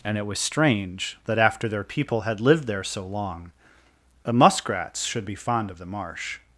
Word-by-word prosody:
And 105 0 -2
it 105 - -4
was 100 -1 -5
strange 100 -12 +1
that, 110 0 -1
after 110 +1 +4
their 105 -2 -4
people 120 +1 -2
had 110 -1 -4
lived 150 +2 +5
there 100 -3 -3
so 100 0 -5
long, 95 -3 -8 0.7
the - - -3
Muskrats - - +4
should 115 -4 -3
be 105 0 -8
fond 110 0 -2
of 90 - -15
the 90 - -15
marsh. 90 -4 -8
105 Hz, 190 wpm, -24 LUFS, 95-115 Hz, 0.7 s, lived